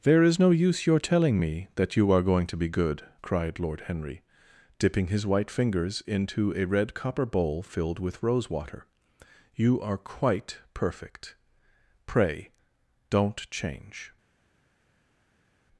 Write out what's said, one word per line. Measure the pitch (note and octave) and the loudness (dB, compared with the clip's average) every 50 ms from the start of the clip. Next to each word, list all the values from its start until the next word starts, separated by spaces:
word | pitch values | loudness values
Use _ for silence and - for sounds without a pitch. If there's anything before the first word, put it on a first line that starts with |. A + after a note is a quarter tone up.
| - | 6
"There | C#3 D#3 E3 E3 | 6 6 8 6
is | E3+ E3 F3+ | 6 6 6
no | F3+ F#3 | 6 6
use | F3 D#3+ F3 F#3 E3+ - - | 6 6 4 2 2 2 2
your | E3+ D#3+ D3+ | 2 2 2
telling | - - F3 E3+ E3 D3 A2 | 2 2 2 4 4 4 4
me | F#2 E2+ D#2 D#2 E2+ F#2 - _ | 2 2 0 -2 -6 -8 -8 _
that | - F#2+ - - | -2 -2 0 2
you | A2 G#2 G2 | 2 4 6
are | F#2+ F#2 | 6 4
going | F2+ G2 F#2 F2+ F2+ | 4 4 2 2 2
to | F2 - | -2 -4
be | E2 E2+ | -4 -4
good," | E2 E2+ E2+ F2 D#2+ D2+ - - - _ _ | -2 0 0 0 0 -2 -4 -8 -20 _ _
cried | - - G2 F2 E2+ E2 - - | -6 -4 -2 -2 -2 -4 -6 -6
Lord | F2 D#2+ D#2 D2+ - | -6 -6 -6 -8 -8
Henry, | - F2+ D#2+ D2+ C#2+ B1+ - _ _ _ _ _ _ _ _ _ _ _ | -8 -8 -6 -6 -10 -12 -14 _ _ _ _ _ _ _ _ _ _ _
dipping | _ - F#2+ - G#2+ F#2 | _ 0 0 2 0 -2
his | E2+ G#2 G#2 G#2 | 0 -2 -4 0
white | G2+ F#2+ G2+ G#2 - | 0 0 0 -2 -2
fingers | - - B2 A#2+ F#2+ F2 E2 F#2 G#2+ - | -2 -2 -2 0 0 0 -2 -2 -6 -8
into | - - G#2+ G2 G2 G2 - A2+ G#2 G2+ E2 | -8 -4 -2 -2 -2 -2 -2 -2 -2 -2 0
a | F2+ G2 | -2 -2
red | F2+ G2+ G2+ G#2+ - - | 0 0 0 -2 -2 -6
copper | - - B2+ B2+ - C3+ | -8 -8 -6 -4 -4 -6
bowl | A#2 - F#2 E2+ D2+ D2+ E2 - | -2 -2 -2 0 0 -4 -6 -8
filled | - - F#2 E2 D#2+ E2+ - | -8 -6 -4 -4 -4 -4 -4
with | F#2 F2+ - - | -6 -6 -6 -4
rose | - A#2 B2 B2 A2 - | -4 -2 -2 -2 -2 -4
water. | E2 D2 D2 - - - - _ _ _ _ _ _ _ - _ _ _ _ _ _ | -8 -8 -8 -10 -16 -18 -20 _ _ _ _ _ _ _ -20 _ _ _ _ _ _
"You | - A2+ A#2+ B2+ - | 0 2 2 2 2
are | - G#2+ G2+ | -2 -4 -6
quite | F#2+ _ - - - - B2+ G2 F#2 - - - - _ _ _ | -6 _ -16 -8 -2 -2 0 0 -2 -4 -12 -18 -18 _ _ _
perfect. | - - F2+ - - - - _ - - - - _ _ _ _ _ _ _ _ _ _ _ _ _ _ | -4 -4 -4 -4 -6 -18 -20 _ -20 -20 -20 -20 _ _ _ _ _ _ _ _ _ _ _ _ _ _
Pray, | - - B2+ G2+ E2 D2+ D#2+ D2+ - _ _ _ _ _ _ _ _ _ _ _ _ | -2 0 2 2 2 0 -6 -12 -20 _ _ _ _ _ _ _ _ _ _ _ _
don't | - G2+ G2+ G2+ G#2 - - _ | 0 2 2 0 -2 -8 -14 _
change." | - - - E2+ C2+ - - G2 - - - - _ _ _ _ _ _ _ _ _ _ _ _ _ _ _ _ _ _ _ _ _ _ _ _ _ _ _ _ _ _ _ _ _ | -10 -8 -8 -8 -8 -10 -16 -20 -18 -20 -20 -20 _ _ _ _ _ _ _ _ _ _ _ _ _ _ _ _ _ _ _ _ _ _ _ _ _ _ _ _ _ _ _ _ _